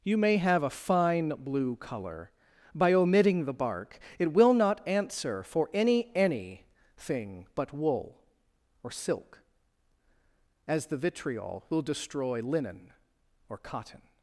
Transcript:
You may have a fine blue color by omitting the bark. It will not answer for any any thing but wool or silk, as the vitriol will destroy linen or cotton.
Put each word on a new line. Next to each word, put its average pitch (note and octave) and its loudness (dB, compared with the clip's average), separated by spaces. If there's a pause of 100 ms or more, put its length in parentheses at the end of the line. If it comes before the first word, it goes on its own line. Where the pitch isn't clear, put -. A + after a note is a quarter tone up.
You G#3 0
may G#3+ 4
have F3+ 2
a C#3 0
fine E3+ 0
blue C3 -2
color F#2 -10 (420)
by F3+ 4
omitting F#3 4
the C3 -4
bark. A2 -4 (180)
It E3 0
will A#3 8
not G#3 2
answer D#3+ -4
for D#3 -2
any A#3 2
any A#2+ 0 (320)
thing G2+ -6 (100)
but C#3 -4
wool C#3+ -2 (680)
or A#2+ -10
silk, - -6 (1300)
as D#3 -2
the D3+ -4
vitriol A2+ -6
will D#3+ 0
destroy C3 -4
linen B2+ -6 (560)
or G#2+ -10
cotton. - -12 (220)